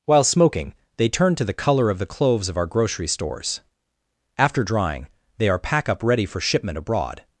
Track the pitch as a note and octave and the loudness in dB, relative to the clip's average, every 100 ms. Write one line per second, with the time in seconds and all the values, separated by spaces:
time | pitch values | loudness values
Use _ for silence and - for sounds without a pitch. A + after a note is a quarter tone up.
0 | - D3+ C3+ F3 E3 F2 C#2+ - _ - | 6 4 4 4 4 4 -8 -14 _ -2
1 | A#2 - F#3 E3+ G2+ - - C#3 A2+ F#2 | 0 2 2 2 -2 0 0 2 2 0
2 | G2 - C#3 A#2 F#2+ F2 E2+ A2+ A2 - | -6 -2 0 2 -2 -4 -2 0 -2 -2
3 | E2 - D#2 A#1+ - - _ _ _ _ | -6 -4 -6 -6 -8 -10 _ _ _ _
4 | _ _ _ - C#3 - G#2 A2 F2 C#2 | _ _ _ 0 0 2 -2 0 -2 -4
5 | C2+ _ _ - G#2+ F#2 - D3+ - G2 | -12 _ _ -2 0 0 0 -2 -2 -2
6 | A2+ A#2+ G2 F#2 - - G2+ D#2 F#2 A2 | 0 0 0 -4 -2 -2 -2 -8 -4 -4
7 | B1+ - _ _ | -4 -10 _ _